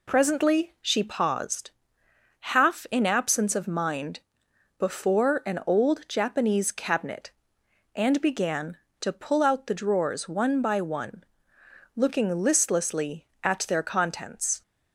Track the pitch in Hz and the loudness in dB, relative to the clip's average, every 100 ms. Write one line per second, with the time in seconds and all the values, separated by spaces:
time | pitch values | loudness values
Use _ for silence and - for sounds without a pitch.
0 | - 262 277 294 302 311 339 _ - - | 2 2 2 2 2 2 -2 _ -2 -2
1 | 208 - 165 131 - - - _ _ _ | -2 0 0 0 -4 -8 -10 _ _ _
2 | _ _ _ _ - 262 302 - - 247 | _ _ _ _ 0 4 4 2 -4 0
3 | 196 214 247 - 208 202 185 170 165 143 | 2 2 0 0 0 -2 -2 -2 -2 -4
4 | 147 - _ _ _ _ _ _ 190 - | -6 -10 _ _ _ _ _ _ -4 0
5 | 190 190 254 294 - 175 - 190 262 302 | 2 4 2 0 -2 -4 2 4 4 0
6 | - - 214 - 226 202 190 - - 165 | -2 -2 0 2 2 2 0 -6 -2 -2
7 | 139 - - _ _ _ _ _ _ - | -2 -10 -14 _ _ _ _ _ _ -2
8 | 226 285 311 262 175 151 143 175 _ _ | 2 2 2 0 -2 -2 -6 -12 _ _
9 | 196 - - 302 285 269 269 180 202 196 | -6 -6 0 2 4 2 -2 -4 0 2
10 | 156 - - 170 254 277 233 208 170 151 | 0 -2 -6 -2 0 2 0 -2 -2 -6
11 | 117 - _ _ _ _ - - - - | -8 -12 _ _ _ _ -20 -20 -14 -2
12 | 269 269 202 175 214 311 - 175 - 156 | 0 2 0 2 2 2 2 0 0 -4
13 | 147 156 _ _ 190 185 - 165 - 190 | -4 -8 _ _ -4 -2 -2 -2 0 -2
14 | 175 - - - - - _ _ _ | -2 -4 -14 -8 -6 -6 _ _ _